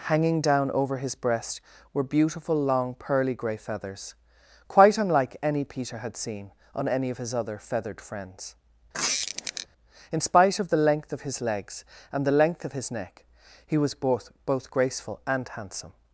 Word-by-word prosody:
Hanging 160 0 +3
down 140 -3 +3
over 135 0 0
his 130 -1 -4
breast 120 -3 -2 0.3
were 140 +1 -1
beautiful 160 +1 +2
long 130 -4 +1
pearly 130 -1 0
gray 110 -1 -4
feathers 100 -2 -9 0.5
quite 200 +2 +9
unlike 160 - +2
any 150 -1 +1
Peter 125 -4 -8
had 110 -1 -9
seen 100 -4 -7 0.2
on 140 0 -3
any 130 -1 0
of 125 - -8
his 125 -1 -6
other 110 -3 -4
feathered 110 -2 -5
friends. 95 -3 -11 1.6
In 160 - -1
spite 180 +4 +6
of 205 -5 -2
the 165 - +3
length 150 0 +2
of 145 - -6
his 135 -2 -5
legs 105 -5 -4 0.3
and 140 0 -1
the 140 +1 +4
length 155 +2 +3
of 145 - -6
his 135 -4 -5
neck - - -9 0.4
he 155 - +1
was 145 -1 +1
both 125 -5 -1
both 135 -2 -2
graceful 130 -1 -1
and 130 -2 -1
handsome. 100 -5 -10
135 Hz, 165 wpm, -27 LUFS, 120-150 Hz, 1.6 s, quite